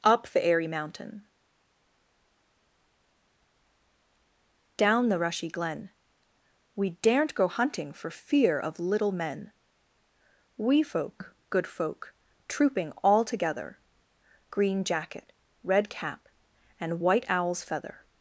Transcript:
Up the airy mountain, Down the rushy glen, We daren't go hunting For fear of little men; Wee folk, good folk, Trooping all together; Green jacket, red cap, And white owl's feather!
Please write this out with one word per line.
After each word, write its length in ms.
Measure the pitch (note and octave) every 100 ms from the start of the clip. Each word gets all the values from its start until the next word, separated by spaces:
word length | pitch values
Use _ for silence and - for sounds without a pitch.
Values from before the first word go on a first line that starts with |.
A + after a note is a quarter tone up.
Up 240 | G#3+ A#3 -
the 140 | F3
airy 240 | E3+ E3+ D#3+
mountain, 600 | D#3+ D3+ - - G#3 - _ _ _ _ _ _ _ _ _ _ _ _ _ _ _ _ _ _ _ _ _ _ _ _ _ _ _ _ _ _ _ _ _ _ -
Down 320 | G#3 A3+ A#3+
the 100 | F3+
rushy 280 | E3+ E3 E3
glen, 440 | E3 E3 D3+ G3 _ _ _ _ _ _ _ _
We 160 | - G3 E3+
daren't 340 | A3 B3+ D4+
go 120 | - F#3
hunting 460 | - C4 - D3
For 160 | - E3
fear 500 | - - C#4+ A3 D3
of 200 | D#3 E3+
little 320 | F3 G#3 G#3
men; 400 | F3+ D#3+ C3+ - _ _ _ _ _ _ _ _ _ _ -
Wee 240 | A3 D4
folk, 560 | D4 E3+ D3 _ - _ _
good 180 | F#3+ F3
folk, 480 | - D#3+ - - _ _ _ -
Trooping 460 | - C#4+ B3 D#3+ -
all 220 | G3 G#3+
together; 540 | A3+ G3+ E3 - D2+ - _ _ _ _ _ _ _
Green 340 | - G3+ F#3+
jacket, 480 | F3+ E3 - - _ _ _ _
red 240 | E3+ F#3+ G#3
cap, 400 | - D3+ - _ _ _ _ _ _
And 220 | E3 E3+
white 260 | F3 G#3 -
owl's 320 | F#3 F3 F3
feather! 440 | - D#3 - - _ _